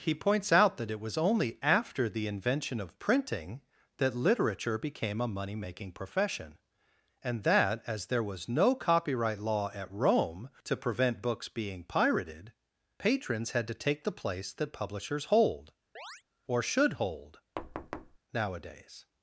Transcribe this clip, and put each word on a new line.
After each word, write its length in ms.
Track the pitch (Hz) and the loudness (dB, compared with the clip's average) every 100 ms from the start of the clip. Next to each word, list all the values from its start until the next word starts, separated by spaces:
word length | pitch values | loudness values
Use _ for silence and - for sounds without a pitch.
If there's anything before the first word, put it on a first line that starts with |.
He 140 | - | 0
points 360 | 147 202 208 196 | 2 2 2 4
out 260 | 175 196 - | 6 6 2
that 120 | 110 | -4
it 100 | 107 | -4
was 160 | 110 | -4
only 440 | 160 170 226 123 - | 0 2 2 0 0
after 480 | 143 185 240 - 117 | 2 2 2 -2 0
the 160 | 107 | 0
invention 540 | 107 104 123 143 - 120 | -2 0 0 0 -2 -4
of 180 | 92 _ | -6 _
printing 640 | - 269 269 101 80 123 _ _ _ - | 2 2 2 -6 -6 -10 _ _ _ 0
that 280 | 131 120 | 0 4
literature 540 | 147 240 131 98 120 110 | 2 4 2 0 -2 -2
became 420 | 151 - 107 107 | -4 -4 -4 -2
a 60 | 120 | -2
money 260 | 98 98 | -2 -4
making 380 | 107 90 90 98 | -6 -8 -8 -10
profession, 680 | - 98 185 202 - 76 78 _ _ _ _ _ _ | -8 -4 0 0 -2 -12 -16 _ _ _ _ _ _
and 200 | 127 117 | -4 0
that, 400 | 156 196 101 113 | 2 4 4 0
as 220 | - 110 - | -4 -6 0
there 160 | 123 | 0
was 260 | 104 92 - | 0 -4 -4
no 240 | 123 208 | 2 2
copyright 640 | 262 - 170 160 127 113 101 | 2 2 2 2 0 0 0
law 320 | 110 107 101 | 0 0 0
at 160 | 101 95 | -6 -8
Rome 580 | 101 143 233 95 85 123 - | 2 4 4 2 -4 -12 -14
to 120 | - | -4
prevent 460 | 127 127 101 127 101 | -2 0 2 0 2
books 280 | 120 113 - | -2 -2 -4
being 340 | - 104 92 | -6 -4 -6
pirated, 680 | 85 165 254 185 82 78 107 _ _ _ _ _ | -2 2 2 2 -2 -12 -16 _ _ _ _ _
patrons 540 | 117 135 - 113 113 | 0 0 0 -2 0
had 160 | 123 110 | -2 -2
to 80 | |
take 280 | 113 143 147 | -2 -2 0
the 140 | - - | -4 -4
place 360 | 104 92 - | -4 -4 -6
that 200 | - 151 | -6 -6
publishers 520 | - 101 101 - 147 | -4 -6 -6 -4 -6
hold, 460 | - 220 185 76 73 _ _ 226 302 - _ _ - | 4 4 4 0 -12 _ _ -18 -16 -18 _ _ -2
or 160 | 120 | -2
should 300 | - - 285 | 0 2 2
hold, 480 | - 104 76 73 - _ - - - - - - _ _ | 2 -2 -2 -14 -20 _ -10 -8 -10 -10 -12 -12 _ _
nowadays. 720 | 120 104 87 80 76 - - _ _ | -2 -2 -4 -10 -16 -20 -20 _ _